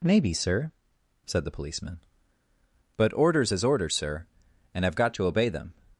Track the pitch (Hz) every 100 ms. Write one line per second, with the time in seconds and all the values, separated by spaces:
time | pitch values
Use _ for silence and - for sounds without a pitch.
0 | 170 208 120 82 113 95 156 _ _ _
1 | _ _ - 87 73 - 73 - - 85
2 | _ _ _ _ _ _ _ _ _ -
3 | 110 - 160 160 113 95 117 139 80 -
4 | 73 76 - _ _ _ _ 90 92 87
5 | 117 - 92 85 117 76 67 - -